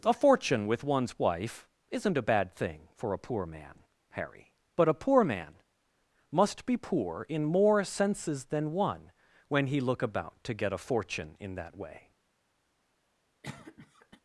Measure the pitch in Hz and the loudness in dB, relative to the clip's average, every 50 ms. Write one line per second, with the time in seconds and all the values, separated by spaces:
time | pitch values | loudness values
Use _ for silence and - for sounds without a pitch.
0 | - 214 208 - - 285 262 - - - 143 110 104 104 117 - - 143 143 131 | 4 2 2 6 6 6 6 6 4 0 0 0 2 0 -2 -2 0 0 0 0
1 | 123 107 - - 123 95 85 85 101 120 - - - _ _ _ _ _ - 254 | 0 -2 -4 0 0 0 2 0 -4 -6 -8 -12 -20 _ _ _ _ _ -8 -2
2 | - 214 175 139 113 - 113 104 95 90 - - 110 90 78 76 - - _ - | -2 0 0 0 2 2 2 2 2 0 -4 -6 -6 -6 -6 -10 -18 -20 _ -8
3 | - 107 95 87 - - 127 104 92 82 80 78 73 71 - - _ _ _ _ | -4 -4 -4 -4 -6 -6 -4 -4 -4 -6 -10 -14 -16 -18 -20 -20 _ _ _ _
4 | _ _ - - 82 67 50 - - _ _ _ _ _ _ - 165 156 156 - | _ _ -8 -8 -8 -8 -10 -20 -20 _ _ _ _ _ _ 4 4 4 4 2
5 | - 269 269 262 214 156 107 90 80 73 80 - _ _ _ _ _ _ _ _ | 2 6 6 6 6 6 0 -4 -6 -10 -16 -20 _ _ _ _ _ _ _ _
6 | _ _ _ _ _ _ - 165 202 202 - - - - 247 226 - - 202 151 | _ _ _ _ _ _ 2 2 2 2 2 -8 -4 -2 -2 -2 -2 -2 -2 -2
7 | 101 87 80 87 110 - 160 156 151 151 165 190 202 208 214 208 190 - - - | -2 -2 -6 -8 -8 -6 -4 -2 0 2 2 4 4 6 4 2 0 -2 -2 -2
8 | 202 196 202 - - 170 147 135 127 _ - 151 151 151 156 185 208 151 90 78 | 0 0 0 -2 -4 -6 -6 -6 -6 _ -4 -2 -2 -2 -2 -2 -2 -2 -2 -6
9 | 80 82 _ _ _ _ _ _ _ _ 143 139 139 131 143 143 127 127 123 - | -12 -20 _ _ _ _ _ _ _ _ 0 0 2 2 0 0 0 0 -2 -2
10 | - 113 98 98 82 80 _ _ _ - 117 107 110 98 95 87 - - 135 110 | -4 -4 -4 -6 -6 -6 _ _ _ -8 -4 -2 -2 -2 -2 -4 -4 -2 -2 -2
11 | 95 - - - 85 78 76 _ 101 98 92 90 82 85 - 95 95 76 - - | -2 -4 -8 -10 -10 -12 -12 _ -12 -10 -10 -10 -10 -12 -12 -14 -14 -14 -14 -20
12 | _ _ _ _ _ _ _ _ _ _ _ _ _ _ _ _ _ _ _ _ | _ _ _ _ _ _ _ _ _ _ _ _ _ _ _ _ _ _ _ _
13 | _ _ _ _ _ _ _ _ - - - 659 622 - _ - - _ _ _ | _ _ _ _ _ _ _ _ -16 -16 -16 -16 -20 -20 _ -20 -20 _ _ _
14 | _ _ - _ | _ _ -20 _